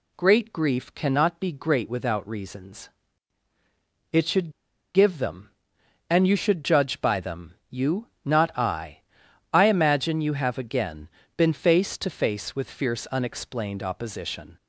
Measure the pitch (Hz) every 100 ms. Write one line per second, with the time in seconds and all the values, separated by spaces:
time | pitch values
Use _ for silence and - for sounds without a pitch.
0 | _ - 180 226 214 - 156 127 - -
1 | 147 135 165 _ 190 139 156 135 101 120
2 | 120 107 92 110 95 101 95 98 - _
3 | _ _ _ _ _ _ _ _ _ _
4 | _ 160 160 196 170 - _ _ _ 190
5 | 202 165 107 87 104 _ _ _ _ _
6 | _ 175 185 196 - 185 - 156 143 -
7 | 123 101 90 85 82 _ _ 127 135 190
8 | 226 _ 139 156 165 - 117 82 80 73
9 | _ _ _ _ _ 165 214 196 156 147
10 | 165 156 151 143 131 123 120 131 92 78
11 | 76 _ _ - 165 156 180 170 196 -
12 | 185 - 123 104 - - 131 - 131 117
13 | - 131 123 - - 123 104 101 98 92
14 | 117 101 85 - 78 85